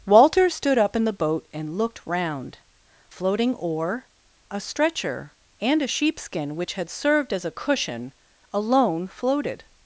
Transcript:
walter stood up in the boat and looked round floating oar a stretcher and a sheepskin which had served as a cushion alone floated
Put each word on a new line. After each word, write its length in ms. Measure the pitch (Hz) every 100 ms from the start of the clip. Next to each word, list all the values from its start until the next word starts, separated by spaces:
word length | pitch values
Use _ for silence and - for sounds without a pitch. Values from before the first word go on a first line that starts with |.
walter 440 | - 208 294 381 370
stood 280 | - 277 254
up 180 | 202
in 80 | 226
the 100 | 226
boat 340 | 190 156 160 -
and 240 | 151 156 175
looked 240 | 226 -
round 540 | - 175 170 143 135 - _ _ _ _ _
floating 460 | - 185 208 240
oar 520 | 254 175 160 165 240 - _ _ _ _
a 80 | 202
stretcher 760 | - - 320 320 160 127 143 _ _ _
and 220 | 226 311
a 60 | 269
sheepskin 680 | - 294 311 - 175 147 156
which 180 | 175
had 140 | - 170
served 440 | - 294 302 269
as 100 | 190
a 80 | 175
cushion 640 | - - 277 - 120 123 _ _ _ _
alone 560 | 202 214 262 226 165 185
floated 560 | - 247 285 208 104 - _